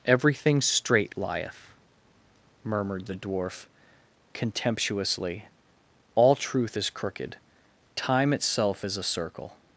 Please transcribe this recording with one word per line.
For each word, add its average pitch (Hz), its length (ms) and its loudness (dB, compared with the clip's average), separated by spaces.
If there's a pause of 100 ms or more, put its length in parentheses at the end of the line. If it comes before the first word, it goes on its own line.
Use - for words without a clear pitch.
"Everything 143 560 4
straight - 540 2
lieth," 90 600 -6 (880)
murmured 101 420 -2
the 95 100 -6
dwarf, 92 520 -6 (680)
contemptuously. 104 1120 -4 (720)
"All 127 200 8
truth 123 420 -2
is 101 120 -2
crooked; - 460 -8 (600)
time 135 360 2
itself 104 540 0
is 98 120 -4
a 98 60 -6
circle." - 560 -6 (180)